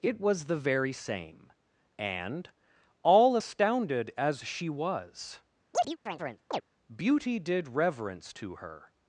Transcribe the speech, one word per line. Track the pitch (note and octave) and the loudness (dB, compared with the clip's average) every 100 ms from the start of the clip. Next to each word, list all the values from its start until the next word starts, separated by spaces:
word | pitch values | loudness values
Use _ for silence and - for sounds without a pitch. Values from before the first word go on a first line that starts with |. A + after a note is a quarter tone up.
It | G3+ A3 | -2 0
was | G3+ F#3+ | 0 0
the | D3 D#3+ | 0 0
very | C#3 C3+ C3 | 2 2 0
same; | C3 - G2+ D#2+ - - _ _ _ _ | -4 -6 -6 -6 -16 -20 _ _ _ _
and, | - G#2 F#2 F#2 D#3 - _ _ _ _ _ | -6 -4 -4 -4 -6 -10 _ _ _ _ _
all | D#3+ G3 B3+ | 6 8 8
astounded | A#3+ - - G#3 B3+ F#3+ B2+ A2 - | 4 -2 0 2 2 0 -2 -2 -2
as | C#3+ C#3 | -2 -2
she | - - E3 | -8 -6 -4
was, | C#3+ E3 D3+ F2 - - - _ _ _ - E5+ E4 A3+ D#3 D3 A2 _ - _ _ _ | -2 -2 -4 -6 -16 -16 -16 _ _ _ 0 0 -4 -10 -6 -6 -8 _ -6 _ _ _
Beauty | A2+ F#3+ D4 B3 A#3 | -2 2 2 2 -2
did | D#3+ F3+ C#3+ | 0 -2 0
reverence | B2 F3 B2+ G#2 F2+ - | 2 2 0 -6 -6 -14
to | - G2+ E2+ | -12 -10 -10
her. | F2 D#2 - _ | -12 -14 -20 _